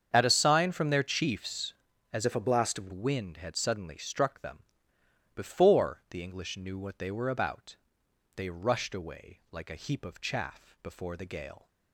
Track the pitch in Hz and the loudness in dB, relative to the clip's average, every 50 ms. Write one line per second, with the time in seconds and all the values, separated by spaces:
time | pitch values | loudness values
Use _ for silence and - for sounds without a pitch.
0 | _ _ - 120 120 127 - - - 151 151 160 175 185 170 - 160 147 147 139 | _ _ 6 6 8 8 4 6 6 6 6 6 4 2 0 -2 0 2 4 2
1 | 135 - - - - 151 104 - - - - - - - - _ _ _ _ _ | 2 0 0 0 0 0 0 -2 -6 -10 -6 -6 -6 -8 -8 _ _ _ _ _
2 | _ _ - 113 107 120 - 123 101 131 123 120 113 - - - 101 95 95 90 | _ _ -6 0 0 0 0 0 0 4 4 4 4 2 -2 -6 -8 -10 -10 -4
3 | 107 135 143 131 104 90 78 73 82 85 - - - 120 117 107 92 80 71 - | -2 -2 -2 -2 -4 -8 -12 -10 -12 -6 -4 -2 0 0 -2 -2 -6 -12 -12 -12
4 | - - - - 143 - _ - - 65 67 - _ _ _ _ _ _ _ _ | -10 -10 0 0 0 0 _ -8 -12 -12 -12 -14 _ _ _ _ _ _ _ _
5 | _ _ _ _ _ _ _ - 101 - - - 180 202 190 135 95 69 - - | _ _ _ _ _ _ _ -12 -12 -12 4 6 8 8 8 8 4 2 -2 -12
6 | _ _ - 90 87 92 92 92 87 - - 98 92 95 95 95 98 98 95 _ | _ _ -10 -8 -8 -8 -8 -8 -8 -8 -8 -8 -8 -8 -6 -6 -6 -8 -8 _
7 | 90 92 101 110 123 131 131 127 101 76 - - _ - - _ _ _ _ _ | -6 -6 -4 -2 -2 -2 0 0 -2 -2 -2 -8 _ -20 -20 _ _ _ _ _
8 | _ _ _ _ _ _ _ - 95 92 85 85 92 117 123 - - - - 95 | _ _ _ _ _ _ _ -6 -6 -6 -6 -2 2 2 2 2 -2 -6 -8 -8
9 | 82 76 69 - - - - _ _ _ - 82 82 - 82 - - - 143 - | -8 -8 -12 -12 -16 -20 -20 _ _ _ -12 -10 -8 -8 -10 -10 -4 -4 -4 -4
10 | - 90 - - - - - 123 90 67 - - _ - - _ - - - - | -4 -12 -12 -8 -8 -4 -4 -4 -4 -6 -10 -16 _ -20 -20 _ -14 -14 -10 -8
11 | 95 87 87 85 95 90 92 80 71 67 - - _ _ _ _ _ _ | -8 -8 -6 -8 -8 -8 -8 -8 -8 -10 -12 -16 _ _ _ _ _ _